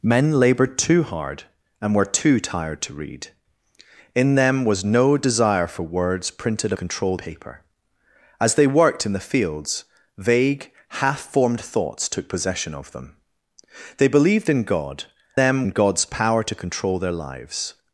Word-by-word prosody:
Men 135 +5 +3
labored 130 +1 +3
too 170 +1 +4
hard 75 - -8 0.4
and 105 0 -2
were 100 -1 +3
too 130 +6 +3
tired 80 -6 -6
to - - -5
read. 75 0 -12 0.9
In 135 +3 +3
them 130 -1 +3
was 100 -3 +1
no 125 +7 +4
desire 115 -9 +2
for 85 - -9
words 90 +2 -3
printed 110 -2 -3
control 95 +1 -3
paper. 90 - -13 0.8
As 115 0 +4
they 145 +4 +6
worked 155 -2 +3
in 100 - -3
the 95 - -4
fields, 75 -5 -3 0.3
vague, 125 +6 +1 0.2
half 135 0 -1
formed 125 -4 0
thoughts 110 - -3
took - - -6
possession 75 - -4
of 70 -2 -14
them. 60 +1 -16 0.8
They 135 - +5
believed 160 +8 +4
in 130 -7 +1
God 70 -7 -4 0.3
them 130 0 +3
in 100 - -1
God's 100 -3 +2
power 110 0 0
to - - -4
control 95 +1 -4
their 90 -2 -4
lives. 70 -6 -8
110 Hz, 155 wpm, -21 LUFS, 90-130 Hz, 0.9 s, they